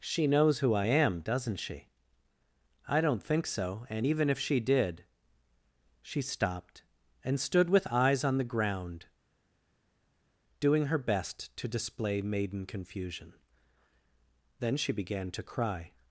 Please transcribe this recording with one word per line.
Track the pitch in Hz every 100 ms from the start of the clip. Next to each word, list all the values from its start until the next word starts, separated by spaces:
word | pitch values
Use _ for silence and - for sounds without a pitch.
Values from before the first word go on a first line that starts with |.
She | - -
knows | 147 143 156 143
who | 135
I | 104
am, | 101 143 135 87
doesn't | 85 127 123 95
she?" | - 73 - _ _ _ _ _ _ _ _ _ -
"I | 147
don't | 160 113
think | - 156
so, | 170 - 92 101 120
and, | 107
even | 131 156 147
if | 131
she | - 139
did" | 113 135 95 82 - _ _ _ _ _ _ _ _ _
She | - 147
stopped, | 131 - 95 90 _ - _ _ _ _
and | 127 139
stood | - 180 175
with | 190 -
eyes | 120 131 135
on | 139 131
the |
ground, | 120 117 107 95 87 85 - _ _ _ _ _ _ _ _ _ _ _ _ _ _ _
doing | 143 151 143
her | 156
best | 123 101 90 - - -
to | 117
display | 113 - - 107 101
maiden | 101 104 101 98
confusion. | 95 104 90 98 92 - 80 - _ _ _ _ _ _ _ _ _ _ _ _
Then | 117 139
she | -
began | 104 92 101 95
to | 98
cry. | - - 113 90 85 _ _